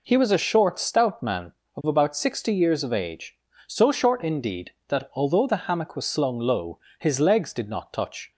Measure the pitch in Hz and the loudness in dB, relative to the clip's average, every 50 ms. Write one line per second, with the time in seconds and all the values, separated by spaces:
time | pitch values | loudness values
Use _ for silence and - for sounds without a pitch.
0 | _ - 240 262 262 208 202 - - - - 233 208 180 - - - - - 226 | _ 2 2 2 4 4 2 2 2 2 4 4 4 4 0 -4 -8 0 2 2
1 | 240 214 180 - - 110 98 90 87 90 _ _ _ _ _ 147 143 151 147 147 | 2 2 0 -4 -4 -4 -4 -4 -6 -10 _ _ _ _ _ -4 -4 0 2 2
2 | 147 147 - - - 269 - - - 233 214 185 175 165 160 139 147 123 117 101 | 2 2 0 -2 -4 -4 -4 -2 -2 -2 2 2 4 2 2 0 0 -2 -2 -2
3 | 90 85 82 - - - _ _ _ _ _ - - - - - 214 277 277 - | -2 -4 -8 -10 -14 -18 _ _ _ _ _ -20 -18 -14 2 2 2 2 4 2
4 | - 247 247 247 - 160 160 147 117 110 92 90 92 - _ _ _ _ 143 135 | 2 0 0 0 -2 -4 -2 -2 -2 -4 -4 -4 -10 -12 _ _ _ _ -4 -4
5 | 131 - _ - 143 139 160 196 262 262 214 175 - - 180 170 156 - - 139 | -4 -6 _ -2 0 2 2 2 2 2 -2 -4 -2 -4 -4 -4 -4 -6 -8 -8
6 | - - - 151 147 131 123 117 117 127 123 98 85 85 85 _ _ - _ _ | -6 -4 -2 0 0 0 -2 -2 0 0 0 0 -2 -6 -10 _ _ -20 _ _
7 | - 160 131 127 147 180 214 226 160 - - - 110 104 107 92 - _ - - | -2 -2 0 2 4 4 4 2 0 -2 -6 -8 -6 -6 -8 -8 -10 _ -6 -6
8 | 98 - - - - - _ | -6 -6 -8 -16 -16 -16 _